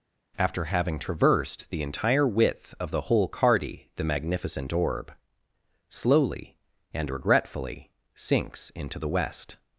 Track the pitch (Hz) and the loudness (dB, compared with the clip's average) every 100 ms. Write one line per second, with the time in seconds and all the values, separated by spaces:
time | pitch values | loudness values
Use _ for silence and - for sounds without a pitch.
0 | _ _ _ - 92 - 80 87 85 78 | _ _ _ -2 -2 0 0 0 0 -2
1 | - 82 143 98 67 - - 80 71 - | -4 2 4 4 0 -6 -4 -4 -4 -2
2 | 110 139 139 104 - - - - 87 80 | 0 2 2 4 2 2 -16 -8 -4 -4
3 | - 117 92 - 123 110 71 - _ - | 2 2 2 2 4 4 0 -10 _ -4
4 | 80 73 78 90 80 - 67 87 82 58 | -2 0 -2 -2 -2 -2 -2 0 0 -2
5 | - - _ _ _ _ _ _ _ - | -8 -18 _ _ _ _ _ _ _ 0
6 | 117 151 120 - - _ _ _ _ 82 | 4 4 2 -4 -10 _ _ _ _ -4
7 | 73 67 85 127 - - 64 - - _ | -2 -2 2 2 2 -6 -6 -8 -16 _
8 | _ - - 131 57 - - - 71 - | _ -4 0 2 0 -4 -4 -4 -6 -4
9 | 76 90 80 - - - _ | -2 0 -2 -4 -8 -12 _